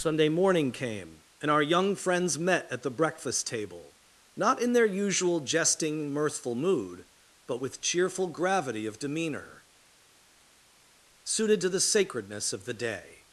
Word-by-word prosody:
Sunday 155 -1 +3
morning 170 -4 +3
came 100 - -8 0.2
and 150 - +2
our 150 +1 +5
young 175 +6 +3
friends 180 -4 0
met 175 0 +1
at - - -6
the 140 - -3
breakfast 160 +2 -1
table, 85 -8 -8 0.4
not - - +2
in 245 - +1
their 240 -1 +6
usual 185 -4 +1
jesting, 155 0 +1
mirthful 145 -4 -2
mood, 95 - -2 0.4
but 120 - -5
with 130 -2 -7
cheerful 185 +1 0
gravity 160 - -1
of 110 0 -10
demeanor, 150 0 -6 1.6
suited 215 -2 +2
to 185 - +1
the 190 0 -1
sacredness 110 - +1
of - - -10
the - - -6
day. - - -8
160 Hz, 145 wpm, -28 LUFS, 135-185 Hz, 1.6 s, their